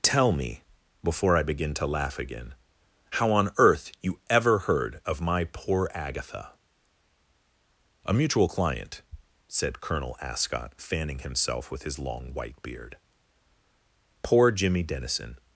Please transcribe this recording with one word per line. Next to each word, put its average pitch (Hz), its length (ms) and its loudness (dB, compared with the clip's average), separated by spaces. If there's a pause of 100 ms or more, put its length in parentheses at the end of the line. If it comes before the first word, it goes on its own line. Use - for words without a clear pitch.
"Tell 131 300 4
me, 65 320 -4 (400)
before 87 340 4
I 80 60 4
begin 76 320 -2
to 76 100 -2
laugh 71 340 -4
again, 58 360 -10 (560)
how 113 200 2
on 101 260 4
earth 107 340 6 (100)
you 90 180 -2 (100)
ever 117 300 4
heard 69 460 -2
of 78 160 -4
my 85 240 0
poor 92 480 -2
Agatha!" 67 600 -8 (1500)
"A - 80 2
mutual 113 340 4
client," 69 540 -4 (460)
said - 340 -4
Colonel 67 400 -4
Ascot, 60 580 -6
fanning 76 400 -4
himself 62 520 -2
with 65 120 -8
his 71 160 -6
long 62 340 -8
white 60 280 -10
beard. 58 360 -12 (1300)
"Poor 120 280 6
Jimmy 92 320 0
Dennison. 60 560 -6 (160)